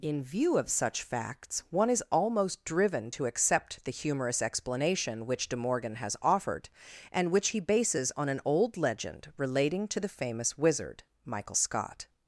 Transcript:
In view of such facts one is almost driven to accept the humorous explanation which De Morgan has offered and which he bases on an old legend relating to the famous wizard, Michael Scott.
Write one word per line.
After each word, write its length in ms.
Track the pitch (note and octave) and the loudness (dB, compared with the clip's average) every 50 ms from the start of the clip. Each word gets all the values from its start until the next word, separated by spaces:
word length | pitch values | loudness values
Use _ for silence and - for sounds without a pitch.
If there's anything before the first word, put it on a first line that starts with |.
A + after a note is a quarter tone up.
In 220 | - D3+ D3+ C#3+ C3 | -2 -2 -2 -4 -4
view 340 | B2+ D3 G#3+ D4 F4+ D#4 | -4 -2 0 2 4 4
of 100 | F3 A#2+ | 4 2
such 360 | - - - C3+ A2+ - - - | 2 0 0 0 0 -2 -4 -6
facts 580 | - B2+ A#2+ A2 A2 B2 _ - - - - - _ | -4 -4 -4 -4 -4 -8 _ -10 -8 -8 -8 -6 _
one 220 | D#3+ F3+ A3 A#3+ | 2 2 4 4
is 120 | B3 A3 - _ | 2 0 0 _
almost 540 | - D#3+ F#3+ A3+ A#3 G#3+ G3 F#3 - _ _ | 2 2 2 2 2 2 0 0 -2 _ _
driven 460 | - D#3+ F3 G3+ G#3 F3+ B2 G#2 A#2+ | -2 2 2 4 4 2 -2 -4 -6
to 160 | - - C#3 | -4 -4 -4
accept 580 | A#2+ - - - - F3+ D#3 - - - - | -2 0 0 2 4 4 2 0 -4 -16 -10
the 80 | - C3+ | -8 -8
humorous 500 | - - - D3+ C#3+ C3+ B2+ A#2+ A#2+ - | -8 -4 -2 -2 0 0 0 0 0 0
explanation 840 | A2+ A2+ - - _ B2 B2 B2+ C#3+ E3+ F#3+ - - C3+ A2 A2+ A2+ | -2 -2 -2 -4 _ -4 -2 0 2 2 2 0 -2 -4 -4 -6 -2
which 220 | A#2+ B2+ - - - | -2 -2 -2 -2 -4
De 80 | C3 | -4
Morgan 400 | A#2+ A#2+ B2 B2+ B2 A#2 A2+ G#2+ | -2 0 0 -2 -2 -2 -6 -6
has 180 | A#2 A2+ G#2 - - | -6 -6 -6 -6 0
offered 460 | - D3+ F#3 G3 - - G2 D#2+ - - _ - - - - - - - | 2 4 4 4 2 -4 -6 -6 -8 -16 _ -20 -20 -20 -20 -20 -18 -4
and 220 | - F#3 F3+ E3+ | -2 0 2 4
which 160 | F3 G3+ G3+ - | 2 2 2 2
he 100 | - A3 | -2 -2
bases 540 | E3+ - G#3 A#3 A#3 - - D3 B2+ C3+ - | 0 2 2 4 4 2 0 0 -2 -2 -2
on 140 | C#3+ C#3+ C#3 | -2 -2 0
an 100 | C3+ C3 - | -2 0 0
old 320 | C3 D3 E3 A3+ A#3 A3 | 2 4 4 4 2 2
legend 560 | F#3 D#3 B2+ A2 - - F2 D#2+ D#2 - D3 - - | 0 0 0 0 -2 -6 -8 -8 -10 -16 -18 -6 -4
relating 500 | C#3 C3 C3 C#3 C#3 D3 E3+ F#3 G#3+ G#3 | -4 0 2 2 2 2 2 -2 -2 -2
to 100 | - G3+ | -2 -4
the 100 | F#3+ G3 | -4 -4
famous 500 | - - C3+ B2 A2+ A2+ A#2 - - - | -4 -6 -6 -4 -4 -2 -2 -4 0 4
wizard, 460 | C#3+ E3 D3+ - F#2+ C2 - - - _ _ _ _ | 4 4 4 4 -4 -8 -10 -14 -20 _ _ _ _
Michael 320 | C3 A#2 G#2 - - - | -8 -6 -6 -6 -2 0
Scott. 540 | - - - - A2+ G2+ - - - - _ _ _ _ | 0 0 0 0 -2 -2 -4 -8 -14 -18 _ _ _ _